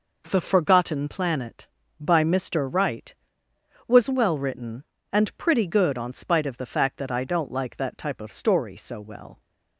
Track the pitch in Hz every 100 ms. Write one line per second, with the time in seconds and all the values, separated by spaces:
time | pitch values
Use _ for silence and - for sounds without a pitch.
0 | _ _ - 185 - 185 156 185 175 143
1 | 143 - 180 156 120 - - _ _ _
2 | 147 165 160 185 - 165 135 175 190 117
3 | - _ _ _ _ _ _ _ - 247
4 | 233 262 208 151 139 - 117 117 - _
5 | _ 208 214 - - 269 180 208 170 127
6 | 120 - - 165 143 123 127 160 135 -
7 | 131 123 131 175 147 127 131 - 131 -
8 | 151 131 107 - 226 180 113 92 - 110
9 | 104 104 - - _ _ _